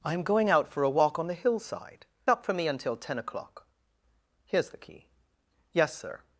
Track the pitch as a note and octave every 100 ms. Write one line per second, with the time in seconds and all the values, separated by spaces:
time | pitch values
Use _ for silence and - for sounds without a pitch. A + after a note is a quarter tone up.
0 | D3+ F3 F3 G#3+ G#3+ D#3+ C#3 - C#3 C#3+
1 | D3+ D#3+ E3 E3+ B3+ A3+ - F2+ - -
2 | - _ - A#3+ - F#3 D#3+ C3+ C3+ A#2
3 | - B2+ - F#2+ - - _ _ _ _
4 | _ _ _ _ _ F#3 - - - -
5 | _ _ _ _ _ _ _ E3+ D3+ -
6 | - - _